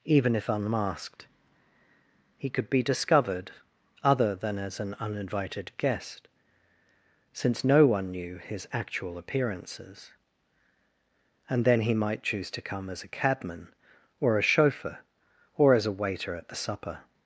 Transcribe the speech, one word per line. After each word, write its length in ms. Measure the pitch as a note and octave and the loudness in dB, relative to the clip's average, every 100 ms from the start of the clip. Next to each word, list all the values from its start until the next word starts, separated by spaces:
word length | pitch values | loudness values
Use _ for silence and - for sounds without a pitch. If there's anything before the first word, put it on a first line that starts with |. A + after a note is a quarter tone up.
Even 300 | - D3+ B2 | 6 4 6
if 140 | A2+ - | 0 0
unmasked, 760 | G#2+ G#2 A2+ G2+ F2 - - - _ _ _ _ _ _ _ _ _ _ _ | -2 0 0 -2 -4 -12 -18 -20 _ _ _ _ _ _ _ _ _ _ _
he 120 | C3+ | -4
could 200 | C3 A2+ | -4 2
be 120 | C3 | 0
discovered, 680 | A#2+ B2+ - D#3 A2+ F2+ F#2+ - _ _ _ _ | 2 -2 4 4 4 -6 -8 -20 _ _ _ _
other 300 | C#3 C3 A2 | 2 4 2
than 240 | F#2+ G#2+ G2+ | 0 -4 -4
as 220 | G2 - | -6 -6
an 160 | G#2 G2+ | -8 -6
uninvited 720 | A2 G#2 G2 G2+ F#2+ - F2+ - | -6 -6 -4 -6 -6 -8 -10 -2
guest, 500 | C#3 G#2 - - _ _ _ _ _ _ _ _ _ _ _ | -2 -2 -8 -18 _ _ _ _ _ _ _ _ _ _ _
since 320 | - B2 A#2 | -2 0 0
no 220 | C3 D3 | 4 6
one 260 | C#3+ G2+ F#2+ | 6 4 -2
knew 260 | F2+ F2 F2+ | -8 -8 -12
his 300 | - G2+ - | -10 -10 -6
actual 440 | A#2+ - - F#2 F2 | -8 -6 -8 -8 -10
appearances. 920 | - C3+ B2 F2+ - - F#2 G2 - _ _ _ _ _ _ _ _ _ _ _ _ _ - | -6 -4 -4 -6 -12 -16 -16 -20 -20 _ _ _ _ _ _ _ _ _ _ _ _ _ -4
And 160 | B2 | 2
then 160 | A#2+ A#2 | 4 4
he 120 | A2 | 2
might 300 | A2 G#2+ A2 | 0 0 -2
choose 260 | - G#2 F2+ | -4 -6 -6
to 100 | - | -10
come 280 | - G2 F#2+ | -8 -10 -8
as 140 | F2+ | -12
a 40 | - | -12
cabman 600 | - C3+ C3+ F#2 E2+ F2 _ _ _ _ _ | -2 -2 0 -6 -12 -16 _ _ _ _ _
or 180 | B2 G#2+ | 2 2
a 40 | |
chauffeur 580 | - - D3+ - D#2 D2+ _ _ _ _ _ | 2 4 4 2 -12 -12 _ _ _ _ _
or 200 | - C#3 | 4 6
as 100 | A#2+ | 6
a 60 | G#2 | 4
waiter 440 | G2 G2+ F#2 - | -2 -4 -4 -6
at 120 | E2+ - | -8 -8
the 80 | |
supper. 460 | - - G#2 - D#2 _ _ | -8 -6 -6 -8 -12 _ _